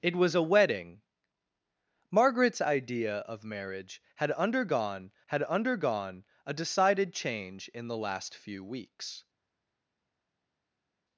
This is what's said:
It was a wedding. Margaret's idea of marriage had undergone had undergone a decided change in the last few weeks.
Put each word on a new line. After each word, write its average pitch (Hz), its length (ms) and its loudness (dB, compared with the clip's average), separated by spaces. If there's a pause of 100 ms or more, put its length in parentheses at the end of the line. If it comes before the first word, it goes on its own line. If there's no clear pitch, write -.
It 175 140 2
was 180 180 6
a 175 80 4
wedding. 131 600 4 (1080)
Margaret's 240 500 4
idea 120 600 0
of 104 240 -10
marriage 98 580 -10 (140)
had 147 160 -2
undergone 139 800 -2 (160)
had 147 160 -2
undergone 139 800 -2 (200)
a 147 100 -8
decided 190 600 2
change 98 580 -6
in 120 140 -10
the 117 120 -4
last 98 380 -6
few 98 280 -12
weeks. - 600 -12 (1900)